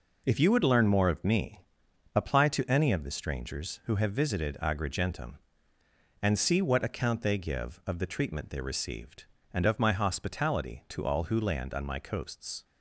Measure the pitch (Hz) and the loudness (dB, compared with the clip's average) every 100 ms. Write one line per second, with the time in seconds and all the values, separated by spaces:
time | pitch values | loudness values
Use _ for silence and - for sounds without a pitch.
0 | _ _ - 120 170 240 151 120 107 101 | _ _ -2 2 4 4 4 6 6 6
1 | 92 80 95 110 69 - _ _ _ _ | 4 2 2 0 0 -12 _ _ _ _
2 | _ 104 - 139 147 139 123 135 156 90 | _ -2 2 4 4 2 2 2 4 2
3 | 69 - - 67 60 71 80 - - 104 | -2 -6 -4 -4 -4 -6 -8 -8 -2 0
4 | 107 104 147 98 76 73 80 76 76 80 | 0 0 -2 0 -2 -2 -2 -2 -2 0
5 | 92 - 60 71 _ _ _ _ _ _ | -2 -2 -12 -14 _ _ _ _ _ _
6 | _ _ 101 104 - 175 175 127 113 - | _ _ 2 2 2 2 4 2 0 -2
7 | 120 117 104 101 85 67 58 - - 87 | 0 0 0 0 -2 -4 -6 -8 -6 -4
8 | 90 - 143 76 - 71 65 65 - 57 | -4 -2 -2 -4 -6 -6 -4 -4 -6 -8
9 | 57 - - _ _ 92 98 110 110 92 | -10 -20 -20 _ _ 0 2 4 2 2
10 | 98 - 98 - 151 113 65 57 _ - | 0 -2 -6 -2 -2 -2 -4 -12 _ -4
11 | 58 71 78 110 107 71 65 67 69 69 | 0 0 0 0 0 -2 -4 -6 -4 -6
12 | - 95 - - - - _ _ | -4 -6 -6 -10 -10 -10 _ _